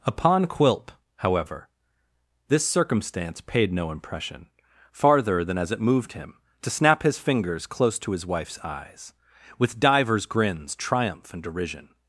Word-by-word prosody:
Upon 185 +2 +3
Quilp, 150 -5 +2 0.3
however, 90 -4 -2 0.8
this 155 +2 +3
circumstance 105 - -1
paid 110 -6 0
no 85 -3 -3
impression, 80 - -10 0.4
farther 115 -12 +4
than 90 +1 -4
as 90 +4 -3
it 115 - -3
moved 125 +1 +1
him - - -14 0.3
to - - -5
snap 155 0 +5
his 150 -2 +2
fingers 110 - -2
close 115 -3 0
to 105 - -6
his 90 -1 -5
wife's 85 -4 -5
eyes, - - -11 0.5
with 120 -2 0
divers 125 -6 +4
grins 95 -10 -2
triumph 110 -7 -3
and 85 -2 -11
derision. 85 -3 -7
110 Hz, 145 wpm, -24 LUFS, 90-135 Hz, 0.8 s, snap